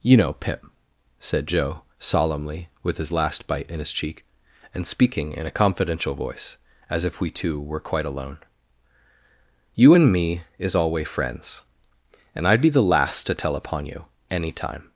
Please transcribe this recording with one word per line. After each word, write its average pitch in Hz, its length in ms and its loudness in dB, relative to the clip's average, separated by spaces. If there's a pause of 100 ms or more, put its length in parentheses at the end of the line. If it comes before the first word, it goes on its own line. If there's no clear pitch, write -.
"You 123 140 8
know, 78 160 4
Pip," - 320 -6 (540)
said - 280 -2
Joe, 71 340 0 (180)
solemnly, 78 720 0 (100)
with 87 160 -2
his 78 140 -6
last 78 340 -2
bite 73 240 -4
in 82 100 -6
his 76 120 -6
cheek, - 340 -8 (480)
and 87 140 -4
speaking 78 460 0
in 80 120 -8
a 78 60 -6
confidential 82 640 0
voice, 64 420 -8 (320)
as 85 160 -2
if - 160 -4
we 87 80 -2
two 78 320 -4
were 76 180 -8
quite 78 260 -4
alone, 69 340 -8 (1400)
"you 127 180 8
and 160 200 8
me 85 320 0 (140)
is 92 160 -2
alway 80 300 0
friends, - 580 -6 (720)
and 85 140 -2
I'd 113 140 4
be 156 80 4
the 143 120 4
last 78 460 2
to - 60 -2
tell 73 220 -4
upon 73 320 -6
you, - 180 -12 (260)
any 82 220 -4
time. - 320 -10 (100)